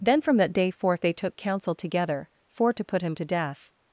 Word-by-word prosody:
Then 245 +7 +6
from 300 -4 +4
that 185 -4 +4
day 185 0 +2
forth 180 -2 0
they 175 - +3
took 175 +2 -4
counsel 195 -4 -2
together 165 -4 -2 0.2
for 235 -1 +2
to 215 -3 -5
put 185 -3 -1
him 165 -3 -3
to 165 - -5
death. 155 -3 -4
180 Hz, 230 wpm, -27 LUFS, 170-195 Hz, 0.2 s, Then